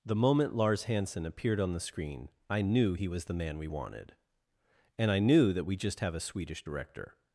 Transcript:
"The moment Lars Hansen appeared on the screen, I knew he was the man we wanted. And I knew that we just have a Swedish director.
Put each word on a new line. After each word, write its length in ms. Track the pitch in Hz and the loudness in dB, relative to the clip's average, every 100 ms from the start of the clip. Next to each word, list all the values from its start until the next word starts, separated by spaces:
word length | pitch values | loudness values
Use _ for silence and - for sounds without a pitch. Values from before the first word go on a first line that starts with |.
"The 120 | 113 | 0
moment 400 | 107 123 143 147 | 2 4 4 2
Lars 280 | 113 110 104 | 2 2 2
Hansen 420 | - 107 98 92 | 0 -2 -2 -4
appeared 340 | 82 - 120 104 | -6 -4 -2 0
on 140 | 95 | 0
the 60 | 87 | -2
screen, 500 | - - 76 67 69 _ _ | -6 -8 -8 -8 -14 _ _
I 120 | 101 | -2
knew 340 | 98 120 107 | 2 4 2
he 120 | 87 95 | 0 -4
was 180 | 87 | -4
the 80 | - | -4
man 240 | 87 80 76 | -4 -4 -4
we 100 | |
wanted. 500 | 78 76 55 53 - _ _ _ _ _ _ _ _ - | -6 -6 -8 -12 -16 _ _ _ _ _ _ _ _ -2
And 140 | 110 | 2
I 80 | 98 | 4
knew 340 | 107 160 110 | 6 8 6
that 120 | 90 | 2
we 120 | 85 95 | -2 -4
just 240 | 104 - | -4 -4
have 140 | 95 | -4
a 60 | 82 | -4
Swedish 440 | - 98 80 78 | -6 -8 -8 -8
director. 540 | - 73 64 - 50 _ _ | -8 -8 -8 -14 -16 _ _